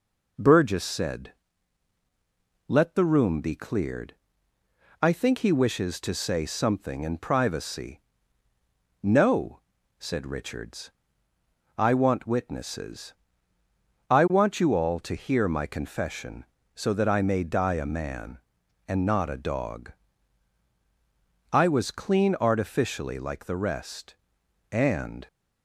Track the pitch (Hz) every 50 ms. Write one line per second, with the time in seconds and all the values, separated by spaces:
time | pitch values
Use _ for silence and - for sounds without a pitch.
0 | _ _ _ _ _ _ _ - 104 131 151 170 151 107 98 87 - - - -
1 | 92 73 64 60 65 - _ _ _ _ _ _ _ _ _ _ _ _ _ _
2 | _ _ _ _ _ _ _ _ _ _ _ _ _ - 113 143 170 170 _ 196
3 | 185 165 156 147 123 92 82 78 69 78 73 - - - 123 107 80 65 62 62
4 | 58 - _ _ _ _ _ _ _ _ _ _ _ _ _ _ _ _ _ _
5 | - 165 170 - - 254 262 - - 208 165 131 127 117 - - 101 90 85 -
6 | - - 90 - - - 92 85 78 73 - - 135 113 104 - _ 76 67 69
7 | 76 80 85 82 - - 143 131 127 110 82 73 - - - - 62 62 - _
8 | _ _ _ _ _ _ _ _ _ _ _ _ _ _ _ _ _ _ _ _
9 | - 98 107 139 185 240 254 - 67 - - - _ _ _ _ _ _ _ _
10 | - - 87 76 67 67 69 65 - - - 60 57 57 - - - - _ _
11 | _ _ _ _ _ _ _ _ _ _ _ _ _ _ _ - 107 117 127 127
12 | 131 131 123 - - 107 117 123 - - 78 64 - - - - 50 55 57 -
13 | - - _ _ _ _ _ _ _ _ _ _ _ _ _ _ _ _ _ _
14 | _ _ 127 139 165 180 180 196 208 208 - - 185 151 110 85 80 82 85 82
15 | - - 90 - - - 135 123 107 90 80 76 73 69 - 82 71 - - -
16 | 90 76 - - - - 55 58 - _ _ _ _ _ _ - - 117 104 98
17 | 107 107 101 104 98 98 98 92 90 80 - 98 92 92 90 80 71 71 80 82
18 | 78 71 65 60 55 55 62 - _ _ _ _ _ _ _ _ _ - 98 98
19 | 92 101 107 101 87 73 69 65 65 80 69 65 62 55 57 58 60 60 - _
20 | _ _ _ _ _ _ _ _ _ _ _ _ _ _ _ _ _ _ _ _
21 | _ _ _ _ _ _ _ _ _ _ - 135 170 180 151 123 101 - - -
22 | - - 196 190 196 196 185 - 113 117 113 110 104 - - - 127 - - -
23 | 76 65 65 65 65 69 71 - - - 90 90 101 98 78 62 - - - -
24 | - - _ _ _ _ _ _ _ _ _ _ _ _ - 113 135 143 101 71
25 | 64 57 57 58 - _ _ _ _ _ _ _